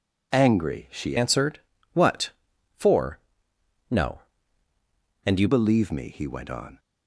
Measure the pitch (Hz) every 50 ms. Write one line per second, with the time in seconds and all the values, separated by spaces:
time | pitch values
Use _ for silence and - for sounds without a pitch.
0 | _ _ _ _ _ _ - 131 139 127 113 90 80 73 64 57 - _ - -
1 | - 76 67 - 123 - - 135 139 151 - - _ _ _ _ _ _ _ 170
2 | 180 - - - - - _ _ _ _ _ _ _ _ _ _ - 208 165 90
3 | 65 65 - _ _ _ _ _ _ _ _ _ _ _ _ _ _ _ 127 98
4 | 73 60 - - _ _ _ _ _ _ _ _ _ _ _ _ _ _ _ _
5 | _ _ _ _ _ 101 98 92 101 101 135 123 113 107 110 113 107 - 80 69
6 | 60 - - - 76 67 62 64 64 64 64 58 - - - _ _ _ _ _
7 | _